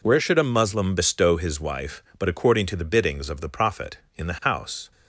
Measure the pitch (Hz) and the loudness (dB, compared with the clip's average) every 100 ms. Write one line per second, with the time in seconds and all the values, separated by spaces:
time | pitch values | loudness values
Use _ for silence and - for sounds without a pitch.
0 | 107 143 - 160 143 117 110 104 95 90 | 4 2 4 2 4 2 2 2 0 0
1 | - - 87 82 87 73 76 67 69 - | 0 2 4 4 -2 -4 -6 -6 -8 -12
2 | _ _ 92 87 123 113 98 90 80 85 | _ _ -4 2 4 4 0 -4 0 2
3 | 80 71 78 71 80 - 110 - - - | 2 -4 -8 -8 -10 -2 -2 -2 -14 -14
4 | _ - 82 85 143 80 - - - _ | _ -10 -8 -4 -4 -4 -6 -14 -14 _